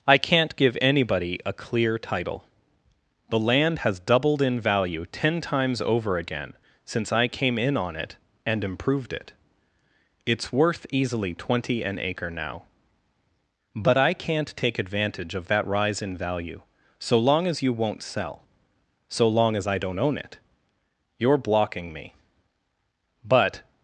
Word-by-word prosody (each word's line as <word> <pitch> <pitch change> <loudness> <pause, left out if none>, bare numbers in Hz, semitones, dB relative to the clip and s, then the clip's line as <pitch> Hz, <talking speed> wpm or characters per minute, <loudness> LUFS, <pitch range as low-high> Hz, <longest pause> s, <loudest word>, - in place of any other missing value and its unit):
I 140 0 +10
can't 160 +2 +4
give 130 -4 +3
anybody 110 -10 +2
a 100 - -3
clear 115 -1 -1
title. - - -5 0.8
The 115 - +1
land 140 +8 +3
has 105 -9 -1
doubled 140 +9 +3
in 125 -2 +2
value 95 -7 0
ten 160 +2 0
times 130 -5 -1
over 110 -5 0
again 85 -1 -6 0.3
since 115 -3 -4
I 115 +2 +4
came 125 -1 0
in 135 +5 +1
on 90 -8 -3
it 80 - -8 0.3
and 110 -2 0
improved 120 +6 -3
it. - - -9 0.9
It's 115 +2 -1
worth 160 +5 +2
easily 120 -9 -1
twenty 120 +2 -2
an 100 0 -3
acre 90 -2 -4
now. 80 -3 -8 1.1
But 125 +5 +4
I 135 +6 +5
can't 155 -4 -3
take 120 -2 -1
advantage 100 -3 -3
of 90 -2 -7
that 105 -1 +2
rise 105 +1 0
in 95 -3 -6
value 90 -2 -6 0.4
so 120 - +2
long 145 +9 +4
as 160 -5 -2
you 130 -2 +2
won't 110 -2 -3
sell, - - -7 0.7
so 115 -1 +3
long 110 0 +3
as 100 0 -3
I 100 -1 +1
don't 95 -1 -5
own - - +1
it. - - -12 0.8
You're 135 +5 +4
blocking 105 - 0
me." 75 -2 -13 1.1
"But - - +3
115 Hz, 150 wpm, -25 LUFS, 95-130 Hz, 1.1 s, I